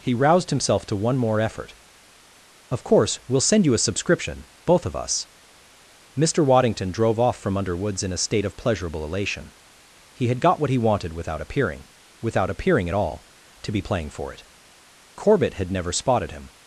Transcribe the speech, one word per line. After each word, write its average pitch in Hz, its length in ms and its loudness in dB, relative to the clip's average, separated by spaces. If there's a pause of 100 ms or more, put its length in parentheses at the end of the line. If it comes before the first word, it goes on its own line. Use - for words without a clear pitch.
He 123 140 0
roused 151 340 4
himself 120 380 0
to 104 180 -2
one 123 100 2
more 113 240 0
effort. - 360 -4 (960)
"Of 127 120 -4
course, 165 440 4
we'll 127 200 2
send 208 200 4
you 123 80 6
a 104 100 2
subscription, - 600 -2 (180)
both 170 220 2
of 76 80 -6
us." - 320 -6 (880)
Mister 160 280 2
Waddington 127 480 4
drove 113 280 2
off 120 180 2
from 98 180 -4
Underwoods 95 460 -4
in 95 100 -4
a 90 60 -4
state 107 260 0
of 98 140 -6
pleasurable 82 480 -4
elation. 92 480 -6 (580)
He 123 160 -2
had 123 140 -2
got 170 180 4
what 143 120 0
he 120 160 2
wanted 95 260 0
without 82 260 -6
appearing 78 480 -4 (320)
without 107 300 -2
appearing 98 400 0
at 82 60 -2
all 92 320 -2 (360)
to - 100 -8
be 104 100 -2
playing 82 300 -4
for 69 220 -8
it. - 120 -20 (720)
Corbett 190 380 2
had 92 160 -4
never 90 220 -2
spotted 107 380 0
him. 71 200 -16 (160)